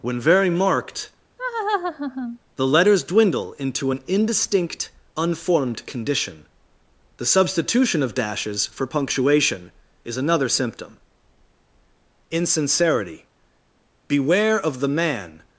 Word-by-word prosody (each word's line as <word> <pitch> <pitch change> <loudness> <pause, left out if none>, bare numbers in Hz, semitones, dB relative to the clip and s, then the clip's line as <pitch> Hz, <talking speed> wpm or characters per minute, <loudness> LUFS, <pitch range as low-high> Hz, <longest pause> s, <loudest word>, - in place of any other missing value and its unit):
When 125 +1 -4
very 180 +8 +5
marked, 185 +3 -1 1.5
the 130 -1 0
letters 180 +7 +5
dwindle 205 -1 +2
into 135 0 -2
an 135 0 -2
indistinct 200 -3 0 0.2
unformed 165 - -1
condition. 115 - -4 0.7
The 120 - -6
substitution 190 - +3
of 125 - -3
dashes 105 -3 -2
for 135 - -5
punctuation 135 - +1 0.3
is 120 0 -7
another 140 0 +1
symptom. 120 -1 -2 1.3
Insincerity. 155 - +1 0.9
Beware 185 +11 +3
of 150 -5 -3
the 140 +2 -1
man 125 - -2
145 Hz, 95 wpm, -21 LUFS, 125-175 Hz, 1.5 s, very